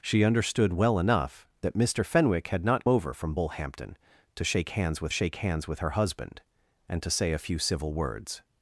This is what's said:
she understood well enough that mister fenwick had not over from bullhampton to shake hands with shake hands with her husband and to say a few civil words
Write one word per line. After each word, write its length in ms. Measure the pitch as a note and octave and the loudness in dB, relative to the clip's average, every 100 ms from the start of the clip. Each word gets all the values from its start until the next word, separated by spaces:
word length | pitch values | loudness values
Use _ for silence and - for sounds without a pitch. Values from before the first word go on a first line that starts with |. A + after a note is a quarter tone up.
she 220 | - A2 | 2 4
understood 500 | G#2+ A#2 - - G#2 | 6 4 2 2 2
well 240 | F2 A2+ G2+ | 4 4 4
enough 500 | F#2 G#2+ C2 - _ _ | 4 2 0 -8 _ _
that 140 | F#2 | -2
mister 280 | G#2 A#2+ - | 2 2 2
fenwick 440 | G#2 E3+ C#3+ F2 - | 2 4 4 2 0
had 180 | F#2 | -2
not 220 | G2 B2+ B2 | 0 2 4
over 240 | B2+ D#2 | 2 0
from 240 | - E2 | -6 -4
bullhampton 640 | D#2 D#2+ - C#2+ - C2 - _ _ _ - | -2 -4 -4 -8 -8 -14 -14 _ _ _ -6
to 80 | |
shake 260 | - - D#2+ | -2 0 -2
hands 320 | - E2+ D#2+ | -2 0 0
with 120 | D#2+ | -4
shake 260 | - F2+ - | -2 -2 -2
hands 320 | G2+ D#2+ D#2 | -2 -2 -4
with 120 | D#2 | -4
her 120 | D#2+ | -2
husband 480 | F2 G#2 - A1+ - _ _ _ _ - | 0 -2 -2 -12 -14 _ _ _ _ -6
and 140 | F2 | -6
to 80 | F2+ | -4
say 240 | - F2 | -2 0
a 40 | D#2 | -2
few 200 | - E2 | -2 -4
civil 340 | - E2 D#2 | -2 -2 -2
words 500 | D2+ C#2+ G#1+ - - _ _ | -2 -4 -6 -12 -14 _ _